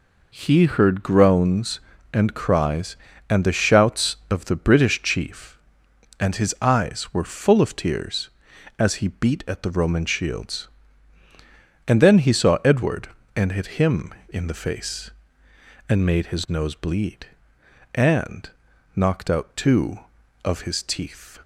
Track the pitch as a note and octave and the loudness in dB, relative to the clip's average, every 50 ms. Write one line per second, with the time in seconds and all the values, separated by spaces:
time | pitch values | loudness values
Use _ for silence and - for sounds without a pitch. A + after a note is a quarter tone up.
0 | _ _ _ _ _ _ _ - - - C#3 E3+ F3+ C#3+ - - G#2 G2 F#2 F#2+ | _ _ _ _ _ _ _ -10 0 2 4 4 4 2 4 2 2 2 2 0
1 | - - G2 G2 G2 F#2+ F#2 F2+ F2+ F2+ F#2 G2+ A2+ - - - - - - _ | -4 2 6 6 6 6 6 4 4 2 0 0 -2 -6 -10 -12 -16 -20 -20 _
2 | _ _ - A2 G#2 A2 - - - - F#2+ E2 D2+ D2+ D2+ D#2+ F2+ - - _ | _ _ 0 0 0 0 -2 -6 0 0 2 2 2 0 -2 -4 -6 -8 -14 _
3 | - - - - _ _ G#2+ G2 F2+ F#2+ E2+ - - - A2+ G#2+ G#2+ A2+ - - | -20 -20 -20 -20 _ _ 0 2 2 0 0 0 2 4 6 6 4 4 0 -4
4 | - - - - - - G2+ F2+ - - F2+ E2 _ - A#2 C#3+ C#3 A2 - - | -6 -6 -6 -10 -6 -6 -6 -6 -2 -6 -6 -2 _ 4 4 6 4 2 0 -4
5 | - - - F#2 D#2+ - - - - - - _ _ _ _ _ _ _ _ _ | -4 -4 -4 -4 -6 -8 -12 -18 -20 -20 -20 _ _ _ _ _ _ _ _ _
6 | _ _ _ _ G2+ F#2+ F2 - G#2+ G2 - _ - B2+ B2+ A#2 - - A#2 - | _ _ _ _ -4 -2 -2 -2 -4 -4 -4 _ 0 0 2 0 0 -4 -8 -12
7 | - - - F2+ E2 - - - - - G#3+ A3 D3+ - - - - F2 C#2 G#1 | -14 -6 -6 -6 -6 -6 -12 -2 2 4 4 4 4 0 -2 -6 -4 -4 -4 -4
8 | - - - - - - _ _ _ _ - - - - _ - A#2 G2+ - - | -6 -8 -10 -10 -12 -12 _ _ _ _ -20 -20 -20 -20 _ -2 0 0 0 -2
9 | G2+ F2+ - _ - A#2+ C#3 - - - F#2+ - - F#2 E2+ F2+ E2+ E2 E2+ E2 | -4 -6 -4 _ -2 -2 -2 -2 -6 -10 -10 -8 -8 -6 -2 -2 0 0 0 -2
10 | E2 - - - F#2 D#2 A#1+ G1+ G#1+ - - - - _ _ _ _ _ _ _ | -2 -4 -6 -6 -6 -6 -6 -8 -10 -12 -12 -14 -14 _ _ _ _ _ _ _
11 | _ _ _ _ _ _ - - _ _ _ _ _ _ _ _ _ - A#2+ A2 | _ _ _ _ _ _ -20 -20 _ _ _ _ _ _ _ _ _ 0 4 6
12 | D3 F#3+ G#3 F#3+ C3 C3+ A#2 - - G2 E2+ - - C3+ D3 B2+ G2+ D#2 - - | 8 8 8 6 6 4 0 4 4 2 2 4 2 2 2 2 -2 -6 -6 -6
13 | - - - _ _ _ _ A#2 G2+ F#2 F#2+ G2+ F#2+ - - - D#3 D#3+ B2+ D#2+ | -12 -16 -20 _ _ _ _ -4 -2 -2 -2 -6 -8 -8 -4 -2 0 0 0 -2
14 | - - - - _ - - - F2 E2 E2 - - E2+ - - - - - - | -6 -10 -18 -20 _ -10 -8 -8 -6 -6 -8 -8 -8 -8 -8 -8 -10 -12 -12 -12
15 | - - - - _ _ _ _ _ _ _ _ _ - - _ _ - A#2+ G2 | -14 -18 -20 -20 _ _ _ _ _ _ _ _ _ -20 -20 _ _ -2 0 2
16 | F#2 F2 E2+ E2+ E2 - - E2+ D#2+ - E2+ D#2+ D#2 D#2 D2 _ - E2 E2 G2+ | 2 2 2 0 -2 -4 -6 -8 -6 -4 -4 -4 -4 -6 -6 _ -6 -4 -4 -4
17 | G#2+ F#2 - _ - _ _ _ _ _ _ _ _ _ _ _ - _ - - | -4 -6 -8 _ -20 _ _ _ _ _ _ _ _ _ _ _ -20 _ -4 0
18 | A#2+ D#3 E3 A#2+ - - - - - - _ _ _ _ _ _ _ _ _ F#2+ | 0 2 2 0 -4 -6 -14 -16 -18 -20 _ _ _ _ _ _ _ _ _ -2
19 | F#2+ F#2+ F#2 - - - F2 D#2 - _ _ - - C#3+ C3 G2+ C2 - G2+ - | 0 0 -2 -4 -4 -4 -4 -4 -4 _ _ -4 0 2 2 2 0 -2 -8 -12
20 | - _ _ _ _ _ _ _ - F#2 F2 - - F2 E2 - - - - - | -18 _ _ _ _ _ _ _ -6 -4 -4 -4 -6 -10 -10 -8 -8 -8 -8 -8
21 | F#2 - - - - - - - - | -10 -12 -14 -20 -20 -20 -20 -20 -20